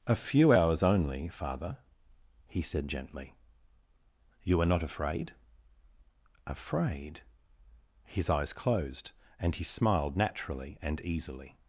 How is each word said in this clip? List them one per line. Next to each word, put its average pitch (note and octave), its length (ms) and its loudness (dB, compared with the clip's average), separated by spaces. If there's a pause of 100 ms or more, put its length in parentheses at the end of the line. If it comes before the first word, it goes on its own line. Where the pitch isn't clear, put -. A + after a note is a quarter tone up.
"A A#2 80 4
few D3+ 360 6
hours E2 300 6
only, E2+ 460 2
father," D2+ 500 -8 (720)
he F2 140 -4
said D2 260 -4
gently.... C#2 480 -10 (1080)
"You F2 180 4
are E2+ 40 4
not E2+ 160 2
afraid?" D#2+ 520 -4 (1120)
"Afraid?" D#2 760 -4 (800)
His - 260 -4
eyes D2 240 0
closed, E2 580 -4 (260)
and F2 180 0
he E2+ 80 -8
smiled E2 520 0
naturally C#2 680 -6
and D2+ 200 -4
easily. C#2 560 -6 (100)